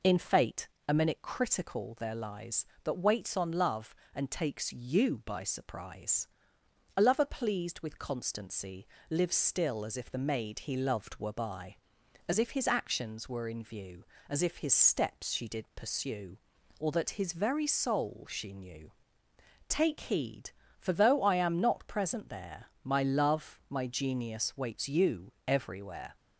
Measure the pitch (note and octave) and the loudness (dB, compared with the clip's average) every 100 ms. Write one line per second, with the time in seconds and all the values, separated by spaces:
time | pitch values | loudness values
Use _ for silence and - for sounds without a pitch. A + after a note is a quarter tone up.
0 | F#3+ F3+ - F3+ A#2+ - - _ - D3+ | 6 4 4 4 4 0 -12 _ 0 4
1 | E3+ - - - B3 - - A#2+ G#2 A2+ | 4 0 -8 -4 0 0 -2 -6 -8 -6
2 | A2+ A2+ G#2+ G#2 G#2+ - - - - F3 | -6 -4 -6 -8 -4 -4 -4 -6 -4 2
3 | F#3+ A#3 - G3 E3+ E3+ F3 A2 A2+ - | 2 2 0 -2 0 2 0 0 -8 -20
4 | - - C#3 - D#3 - - B2+ B2 E3 | -12 -6 -4 -2 -4 -2 -6 -6 0 4
5 | C4 A#2+ - F#2+ G2+ - - - F#3 F#2+ | 4 0 -6 -6 -4 -4 -6 -10 -10 -8
6 | - - - _ _ _ _ _ _ - | -2 -2 -2 _ _ _ _ _ _ 4
7 | A3 C4 C#4+ - A3+ G3 E3+ - D#3 - | 4 6 2 0 -2 0 -2 -6 -8 -8
8 | - B2+ - - F#2+ - F#2+ F#2+ - - | -4 -4 -2 -6 -6 -6 -6 -10 -14 -20
9 | - D#3+ F3 - - - D#3 A2 G#2+ A#2 | -4 0 2 4 4 4 0 0 -4 -6
10 | - B2+ C#3 C3+ A2 G#2+ - C3 C3+ A2+ | -4 -2 0 0 -2 -6 -4 0 2 0
11 | - - G#2+ G#2 A2+ F#2 F#2 - _ _ | -2 -6 -6 -4 -4 -6 -12 -16 _ _
12 | _ - - F3 A#3+ C4+ - A#3+ - - | _ -12 0 0 2 2 2 0 -2 -4
13 | A2+ A2 - A#2+ A#2 A2+ A2 A2 F#2+ F2+ | -4 -6 -6 -4 -4 -6 -8 -10 -10 -14
14 | - - - D3 E3+ - - - - - | -18 -20 -4 0 0 -2 2 6 6 6
15 | G#3 _ - - A2 A2+ - - - - | 0 _ -6 -4 -4 -6 -8 -10 -4 -4
16 | C#3+ G#2 F#2+ G2+ _ _ _ - D3+ D#3+ | -2 -6 -8 -12 _ _ _ -4 0 0
17 | - - F#3 E3 G#3+ D4 D4 - C4 G3 | -2 -2 -4 0 0 2 2 2 2 0
18 | G#2+ - - - G2+ G2 F#2 D#2+ D#2+ _ | 0 -6 -8 -8 -8 -10 -12 -14 -16 _
19 | _ _ _ _ - - _ - D#4+ D4+ | _ _ _ _ -20 -20 _ 0 0 0
20 | - F#3 A#2 - - _ _ _ - E3+ | -4 -2 -2 -8 -18 _ _ _ -4 4
21 | G#3+ C#4 G3+ F3+ F3 E3+ A3+ - - G#3 | 6 6 4 4 2 4 2 0 -4 -2
22 | F#3 - - G2+ F2+ D#2+ A2+ _ C3 C#3 | -2 -2 -8 -12 -10 -14 -16 _ 0 2
23 | C#3 C#3 D3 D#3 - - _ C#3 B2+ - | 4 4 4 2 -2 -20 _ -4 -2 -2
24 | C3+ B2+ A#2 A2 - - B2 - - D3+ | 0 0 -2 -2 -2 -2 -6 -2 0 4
25 | F#3 G2 G2+ _ - C3+ - F#2+ G2 E2 | 4 2 -8 _ 0 0 0 -10 -8 -8
26 | C2 - _ | -10 -14 _